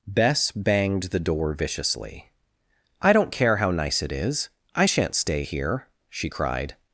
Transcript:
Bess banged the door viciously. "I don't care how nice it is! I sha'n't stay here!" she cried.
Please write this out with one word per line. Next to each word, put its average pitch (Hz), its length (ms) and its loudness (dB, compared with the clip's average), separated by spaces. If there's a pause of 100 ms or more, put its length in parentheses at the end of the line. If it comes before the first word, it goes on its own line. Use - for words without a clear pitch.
Bess 117 440 2
banged 98 520 0
the 90 160 -2
door 80 340 0
viciously. - 760 -6 (680)
"I 196 120 6
don't 208 180 2
care 113 260 2
how 95 140 0
nice 78 300 -2
it 69 100 -6
is! 92 380 -4 (260)
I 180 100 4
sha'n't - 320 0
stay 76 280 -2
here!" 76 460 -4 (220)
she - 200 -6
cried. 67 480 -4 (200)